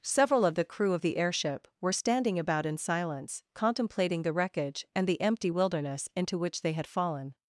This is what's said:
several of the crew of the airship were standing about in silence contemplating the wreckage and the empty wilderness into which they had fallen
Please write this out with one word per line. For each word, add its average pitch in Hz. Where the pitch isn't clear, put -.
several 269
of 165
the 170
crew 196
of 170
the 170
airship 170
were 185
standing 233
about 156
in 156
silence 165
contemplating 202
the 160
wreckage 160
and 190
the 175
empty 208
wilderness 170
into 180
which 175
they 160
had 160
fallen 143